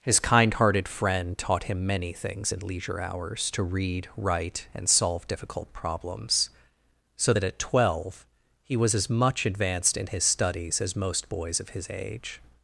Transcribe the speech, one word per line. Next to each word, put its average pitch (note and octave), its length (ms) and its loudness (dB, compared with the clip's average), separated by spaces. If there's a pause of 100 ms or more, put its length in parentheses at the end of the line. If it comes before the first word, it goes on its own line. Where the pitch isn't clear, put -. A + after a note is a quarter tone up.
His - 180 2
kind A2+ 360 6
hearted G2+ 320 4
friend F#2 500 0
taught - 280 -2
him F#2+ 200 -2
many F#2 260 -2
things G2 420 -6
in F2 80 -6
leisure F2+ 420 -6
hours F2+ 500 -6
to A2 100 -2
read, F#2 540 -2
write, F2 580 -2
and - 140 -4
solve F2 380 2
difficult - 480 -8
problems F2 760 -2 (680)
so - 180 4
that G#2 140 4
at F#2 160 -4
twelve, F#2+ 680 2 (380)
he C3+ 100 -2
was A2+ 180 4
as G#2 160 0
much B2 380 2
advanced F#2+ 500 2
in F#2+ 120 -4
his F#2 160 -2
studies F2 560 0
as F#2+ 160 -2
most F#2+ 320 -2
boys E2+ 320 -4
of G2 100 -12
his - 180 -10
age. G2 520 -8 (220)